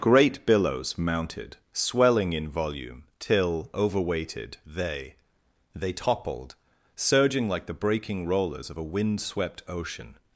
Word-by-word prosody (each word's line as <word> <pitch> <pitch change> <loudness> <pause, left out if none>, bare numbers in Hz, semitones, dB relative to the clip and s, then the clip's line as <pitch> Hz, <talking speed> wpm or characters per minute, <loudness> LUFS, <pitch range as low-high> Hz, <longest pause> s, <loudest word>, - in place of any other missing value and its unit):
Great 135 +4 +7
billows 90 - +3
mounted, 85 -1 -4 0.2
swelling 120 -8 +4
in 80 -1 -3
volume 70 -6 -6 0.2
till, 85 -4 +1
overweighted, 95 -5 -2
they 75 -4 -6 0.6
they 95 -1 -3
toppled, 65 -6 -3 0.4
surging 135 -4 +4
like 90 -3 -3
the - - -9
breaking 105 -3 -1
rollers 90 -2 -2
of 75 - -12
a 80 - -6
wind 105 +6 -1
swept - - -4
ocean. 85 -2 -9
90 Hz, 120 wpm, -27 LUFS, 80-105 Hz, 0.6 s, Great